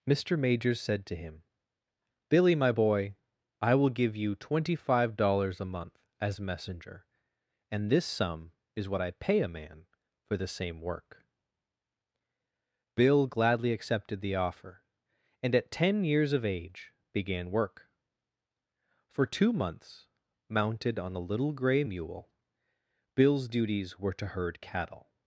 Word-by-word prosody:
Mister 145 +6 +2
Majors 125 -4 +2
said 100 -2 -2
to 85 - -7
him: 80 -1 -14 0.8
"Billy, 175 +3 +7
my 130 -5 +4
boy, 105 -3 +2 0.4
I 120 +4 +4
will 140 +1 +6
give 120 -3 0
you 105 -1 -2
twenty 155 - -2
five 120 -4 +3
dollars 100 -3 +2
a 95 - -5
month 90 -2 -10
as 100 -1 -3
messenger, 90 -2 -9 0.6
and 105 0 -3
this 155 +5 +4
sum 80 -1 -3 0.2
is 105 -3 -5
what 95 -1 -2
I 90 -1 -3
pay 200 - +1
a - - -1
man 80 0 -14 0.4
for 105 - -2
the 95 0 -5
same 85 -3 -6
work." 85 0 -9 1.7
Bill 135 +3 +6
gladly 120 0 +2
accepted 105 -2 -4
the 100 -1 -2
offer, 90 -2 -4 0.6
and 125 0 0
at 125 - +3
ten 195 +4 +2
years 150 -1 +3
of 135 -6 +1
age 90 -2 -6 0.2
began 90 -3 -4
work. 110 -3 -2 1.2
For 135 - +1
two 205 - +3
months, 95 - -6 0.4
mounted 110 +2 -1
on 90 +1 -5
a 90 -1 -7
little 130 +9 0
gray 135 +1 +2
mule, 90 - -7 0.9
Bill's 135 -1 +5
duties 105 -6 -2
were 100 -1 -3
to 105 - -7
herd 90 -3 -5
cattle. - - -7
105 Hz, 145 wpm, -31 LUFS, 95-130 Hz, 1.7 s, Billy